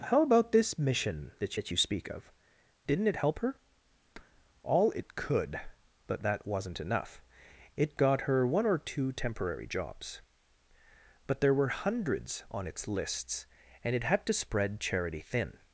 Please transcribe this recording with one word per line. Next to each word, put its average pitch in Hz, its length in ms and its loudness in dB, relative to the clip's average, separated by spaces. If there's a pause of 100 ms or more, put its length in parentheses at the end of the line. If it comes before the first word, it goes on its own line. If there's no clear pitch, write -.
"How 269 180 6
about 233 280 6
this - 260 4
mission 104 600 0
that - 180 -2
that - 180 -4
you 87 60 0
speak - 320 0
of? - 240 -12 (540)
Didn't 185 200 2
it 175 100 2
help 151 240 0
her?" 254 160 -2 (1040)
"All 185 300 4
it - 220 -8
could 80 460 -2 (460)
but - 160 -4
that 104 240 -2
wasn't 98 340 -4
enough. 98 420 -4 (540)
It 151 200 0
got 135 260 4
her 131 240 2
one 190 200 2
or 180 120 2
two 135 340 -2
temporary 90 540 -4
jobs - 540 -8 (1040)
but - 140 -4
there 139 140 6
were 139 140 2
hundreds 151 840 -4
on 98 160 -6
its - 200 -10
lists - 600 -6 (360)
and 120 120 0
it 117 80 0
had 135 240 0
to 220 60 0
spread 104 480 -2
charity 85 400 -2
thin. - 380 -4 (140)